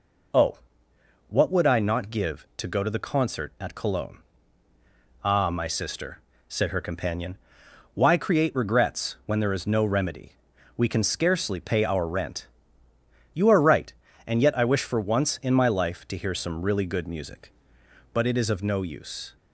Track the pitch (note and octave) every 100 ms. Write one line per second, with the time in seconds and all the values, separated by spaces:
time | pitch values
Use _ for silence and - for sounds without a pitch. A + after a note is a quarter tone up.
0 | _ _ _ C3 F#2+ - _ _ _ _
1 | _ _ _ G#2+ D3 F3+ D3 A#2+ G#2 A#2
2 | G#2 A2+ F2 C#2+ - - F#2+ G2+ G2+ G#2+
3 | - C#3+ B2 - D2 _ G2 - A2 F#2
4 | C2+ - _ _ _ _ _ _ _ _
5 | _ _ G2+ G2+ F#2 E2+ E2 - D#2+ -
6 | C2+ - _ _ _ - F2+ F2 - E2+
7 | F2+ E2+ F2 F#2 _ - - - _ -
8 | C3 E3+ - D#3 D#3+ C3 G2+ A#2+ G2 -
9 | - - - G#2+ G#2 F#2+ - A2 G#2+ G2
10 | F2+ B1 - _ _ _ - - A#2+ A2+
11 | G#2+ - E3+ F#3 - F2+ - A2+ G#2+ F#2+
12 | E2+ F#2 D2+ - - _ _ _ _ _
13 | _ _ _ D3+ G#3+ G3 D3+ A2 C#2 _
14 | _ - - A#2 C#3+ B2 A#2+ C3+ - A#2
15 | G2 A#2 D3 - C3 C3 B2 F#2+ E2+ F2
16 | - F#2 G2 F2 F2 E2 F#2+ G2+ F#2 F#2
17 | D#2+ E2 C#2+ - - _ _ _ _ -
18 | _ A#2 A#2 B2 A2 F#2+ G2+ G2 F#2 C2
19 | - - - _ _